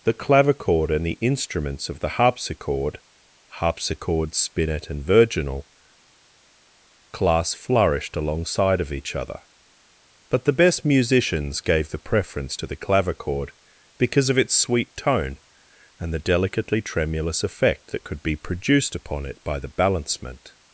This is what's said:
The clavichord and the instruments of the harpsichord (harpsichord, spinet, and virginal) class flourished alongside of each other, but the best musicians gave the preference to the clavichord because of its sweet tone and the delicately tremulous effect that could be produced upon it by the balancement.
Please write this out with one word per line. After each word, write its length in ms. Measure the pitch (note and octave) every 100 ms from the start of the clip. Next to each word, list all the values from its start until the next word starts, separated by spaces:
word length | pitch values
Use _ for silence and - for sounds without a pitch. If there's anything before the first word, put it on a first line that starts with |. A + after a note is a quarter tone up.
The 100 | -
clavichord 760 | A2+ - C#3 C#3+ C#3 - E2 D#2
and 160 | D#2
the 140 | E2 -
instruments 680 | A#2 C3+ - E2+ C#2+ C#2 -
of 120 | D#2+
the 180 | E2 -
harpsichord 800 | A#2+ B2 - - - C#2 C#2+ - _ _ _ _ _ -
(harpsichord, 760 | E2+ - - - - D#2+ D#2+
spinet, 560 | - - - D#2+ D#2 -
and 140 | D2
virginal) 640 | C#2+ G2+ A#2 E2 C#2 C2+ - _ _ _ _ _ _ _ _ _ _ _ _ _ _
class 420 | - F#2 E2 E2+
flourished 640 | - - B2 F#2 C#2+ - E2
alongside 640 | D2+ D#2 E2+ - F#2+ F#2
of 100 | D2+
each 240 | C#2 -
other, 280 | C#2 C2 - _ _ _ _ _ _ _ _ _
but 140 | C3
the 180 | - C3+
best 240 | F3+ -
musicians 760 | D3 C#3 A#2 B2+ - D#2+ D2 C#2
gave 300 | - D#2+ D#2
the 80 | D#2
preference 580 | - A2 - - C#2
to 120 | - -
the 100 | C#2+
clavichord 760 | - G2 F2+ E2 - C#2 C#2 _ _ _ _ _
because 320 | B2 C#3+ C3+
of 80 | C3
its 160 | -
sweet 420 | - - A#2+ - -
tone 420 | - B2 C#2 C#2 _ _ _ _ _ _
and 160 | E2+
the 140 | D#2+ E2+
delicately 520 | F2 F#2 - - A2
tremulous 640 | - - D#2 D#2+ D#2+ -
effect 460 | G2+ - B2 - -
that 140 | -
could 180 | - D#2
be 140 | D#2+ D2+
produced 600 | - F2+ - C#3+ - -
upon 300 | - D2 C#2
it 180 | -
by 140 | - D2
the 100 | C2+
balancement. 840 | - F#2 F2+ D#2 - B1 C2 - _ _